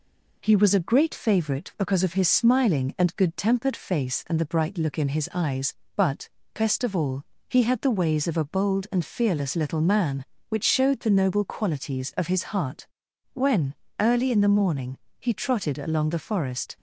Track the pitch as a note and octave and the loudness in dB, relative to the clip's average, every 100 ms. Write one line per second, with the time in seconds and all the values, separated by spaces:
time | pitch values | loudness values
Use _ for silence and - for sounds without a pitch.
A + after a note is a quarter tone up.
0 | _ _ _ _ - G#3 G3+ G3 F3 B3 | _ _ _ _ 2 4 4 2 2 2
1 | D#4+ - - G3 D3+ C3+ - - - F#3 | 2 -2 0 2 0 -4 -6 -8 -2 0
2 | F3+ F#3+ F3+ - A3+ C4 B3 C#3+ C3 - | 0 0 0 2 4 4 2 2 0 0
3 | F3+ - F3+ - G#3 B3 C4+ A#3+ - D#3+ | 0 2 0 0 0 0 0 -4 -4 -2
4 | B2+ - - D#3+ E3 E3 D#3 E3+ D#3 - | -2 -6 -2 -2 0 0 0 -2 -2 0
5 | C#3+ D3 C#3+ F#3 D#3 C3 C3+ - - - | -2 -2 -4 -2 -2 -2 -6 -10 -10 0
6 | E3+ C#3 - _ - - A3 - A#3 F#3 | 0 0 -12 _ -20 -2 -2 0 -2 0
7 | C#3+ C3 - - _ B3+ A3+ B3 C#4 G3+ | -2 -4 -10 -20 _ 2 2 0 0 2
8 | E3 D#3 E3+ D#3+ D3+ F#3+ G3+ G3 - F#3 | 2 2 0 -2 -2 0 0 0 0 -4
9 | - - A#3 D3+ C#3 E3 D3+ D#3 D#3+ G#3 | -4 -2 0 0 -2 -2 -2 0 2 2
10 | D#3 C3+ - - _ G#3+ - - C4+ C#4 | 0 -4 -8 -20 _ -2 -2 2 0 2
11 | A3+ G3 F#3+ G3+ G3+ - G3+ D3 - C3 | 2 2 4 0 -2 -4 -2 -2 -4 -6
12 | B2+ - E3 F3+ - G#3 C3+ - - _ | -4 -4 -2 -2 -2 -2 -2 -6 -18 _
13 | _ _ _ - C4+ G#3 C#3 - - - | _ _ _ -2 0 2 0 -6 -18 -2
14 | G#3+ A#3+ C4 A3 G3+ G3+ G3 C#3 B2+ C3 | 0 0 0 2 2 2 2 -2 -6 -10
15 | - _ B3+ G#3+ - A#3+ - C#3 D3+ D#3+ | -16 _ -4 -4 -2 -2 -2 -4 -2 0
16 | D3+ E3 - F3 C3+ B2+ - - | 0 -2 -2 -4 -2 -6 -10 -14